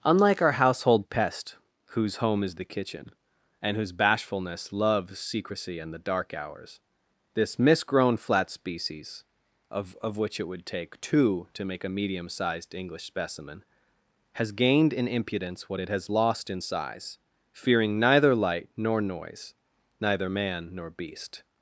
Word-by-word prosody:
Unlike 195 +4 +6
our 160 -2 +7
household 125 -5 +4
pest, - - -2 0.3
whose 110 -3 -1
home 105 -3 +1
is 95 -3 -4
the - - -8
kitchen, - - -9 0.5
and 105 0 -1
whose 105 -4 -3
bashfulness 90 0 0
loves 100 -3 +1
secrecy 90 -2 -6
and 80 0 -10
the 85 - -11
dark 95 +1 -3
hours, - - -11 0.6
this 110 -1 0
misgrown 130 -3 +5
flat - - +1
species, 85 -4 -8 0.4
of 100 -2 -7
of 110 -2 -5
which 110 0 -2
it - - -4
would 90 -1 -10
take 85 - -8
two 100 - +3
to 100 - -7
make 95 -2 -7
a 95 - -4
medium 95 -3 -4
sized - - -4
English 90 -3 -9
specimen, - - -8 0.7
has 110 -2 -2
gained 135 +8 +5
in 125 -1 -1
impudence 105 -7 -4
what 95 -1 -4
it 95 +2 -6
has 100 -3 -3
lost 110 +1 +1
in 95 -2 -5
size, - - -6 0.3
fearing 110 -4 +3
neither 135 +3 +7
light 85 -6 0
nor 110 0 0
noise, 95 -4 -8 0.4
neither 100 -3 0
man 95 -3 -3
nor 85 -2 -10
beast. - - -11
100 Hz, 155 wpm, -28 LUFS, 90-115 Hz, 0.7 s, our